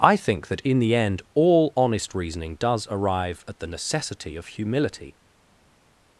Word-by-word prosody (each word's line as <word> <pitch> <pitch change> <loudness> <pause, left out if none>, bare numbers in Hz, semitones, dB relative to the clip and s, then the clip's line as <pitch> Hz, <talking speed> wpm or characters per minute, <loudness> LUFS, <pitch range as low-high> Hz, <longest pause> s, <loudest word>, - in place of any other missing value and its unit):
I 205 - +9
think 195 - -2
that - - -5
in 130 -2 +2
the 115 -1 +3
end 105 -6 0
all 160 -1 +6
honest 120 -7 +1
reasoning 80 -2 -6
does 120 -2 0
arrive 95 -4 -2
at - - -14
the - - -8
necessity 75 - -5
of 85 +3 -12
humility. 120 +8 -4
110 Hz, 155 wpm, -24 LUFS, 90-130 Hz, -, I